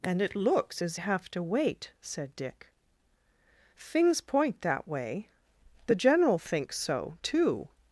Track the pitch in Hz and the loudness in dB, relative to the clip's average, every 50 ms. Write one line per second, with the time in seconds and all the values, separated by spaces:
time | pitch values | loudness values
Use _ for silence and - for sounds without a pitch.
0 | - 185 180 180 202 185 - 202 190 247 381 - - _ - - 175 170 165 180 | -2 -2 0 0 -2 -2 -2 -4 -2 0 0 0 0 _ -6 -6 -6 -6 -6 -6
1 | 170 202 196 180 - - - 175 175 165 202 269 311 226 - _ - - _ _ | -4 -4 -4 -4 -4 -8 -8 -8 -4 -2 -2 0 0 0 -2 _ -14 -20 _ _
2 | - - - 170 143 135 _ - 135 127 - _ - _ _ _ _ _ _ _ | -14 -10 -8 -8 -8 -10 _ -10 -10 -10 -10 _ -20 _ _ _ _ _ _ _
3 | _ _ _ _ _ _ _ _ _ _ _ _ _ _ _ _ - - - 311 | _ _ _ _ _ _ _ _ _ _ _ _ _ _ _ _ -20 -2 2 4
4 | 339 349 330 - - - - 277 311 277 185 _ - 170 139 - - - 156 135 | 4 6 4 2 -2 0 2 2 2 2 0 _ -2 -2 0 -2 -2 -6 -6 -4
5 | 123 110 131 196 220 _ _ _ _ _ _ _ _ - - - - - 226 185 | -4 -4 -6 -8 -8 _ _ _ _ _ _ _ _ -20 -20 -12 0 0 0 4
6 | - 254 294 349 359 277 196 165 - - 180 156 135 - - - - - 143 120 | 6 6 6 6 6 4 4 2 0 -2 -2 -2 -2 -4 -8 -6 -4 -2 -2 -2
7 | 78 - 160 - - - - 320 349 233 127 - 69 - _ _ _ _ | -4 -6 -10 -8 -6 -2 2 2 4 2 2 0 -6 -12 _ _ _ _